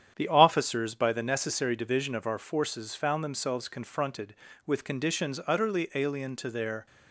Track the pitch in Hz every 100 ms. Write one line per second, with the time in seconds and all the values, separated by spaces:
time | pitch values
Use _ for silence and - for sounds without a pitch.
0 | _ - 151 151 160 - - 120 113 113
1 | 117 113 117 135 - - 131 113 117 131
2 | 139 117 113 107 - 156 151 - 107 -
3 | 147 156 151 135 139 123 - - 117 -
4 | 139 - 104 - - - - 139 - 135
5 | 151 165 151 135 - 175 220 190 160 139
6 | 143 143 135 127 131 117 110 110 - -
7 | -